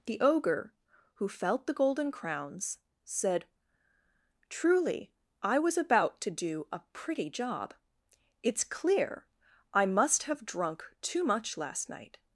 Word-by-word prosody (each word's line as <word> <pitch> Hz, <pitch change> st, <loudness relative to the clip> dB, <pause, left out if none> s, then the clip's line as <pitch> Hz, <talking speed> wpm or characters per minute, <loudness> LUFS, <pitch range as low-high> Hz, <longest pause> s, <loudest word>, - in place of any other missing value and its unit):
The 230 Hz, -3 st, -4 dB
Ogre, 315 Hz, -, +3 dB, 0.4 s
who 200 Hz, -, -2 dB
felt 205 Hz, +6 st, -2 dB
the 315 Hz, -, 0 dB
golden 285 Hz, +1 st, +2 dB
crowns, 160 Hz, -, -5 dB, 0.2 s
said, 180 Hz, -5 st, 0 dB, 1.0 s
"Truly, 355 Hz, +2 st, +2 dB, 0.3 s
I 275 Hz, -, +4 dB
was 340 Hz, +3 st, +2 dB
about 255 Hz, -11 st, +4 dB
to 210 Hz, -, -2 dB
do 155 Hz, -2 st, -4 dB
a 180 Hz, -, -7 dB
pretty 320 Hz, -, -4 dB
job! 245 Hz, +7 st, -5 dB, 0.7 s
It's -, -, +2 dB
clear 375 Hz, +4 st, 0 dB, 0.5 s
I 200 Hz, 0 st, +6 dB
must 205 Hz, +10 st, +5 dB
have 295 Hz, -5 st, -4 dB
drunk 170 Hz, -6 st, -4 dB
too 350 Hz, +1 st, -1 dB
much 230 Hz, -5 st, 0 dB
last -, -, -4 dB
night." -, -, -14 dB
240 Hz, 130 wpm, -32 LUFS, -, 1.0 s, I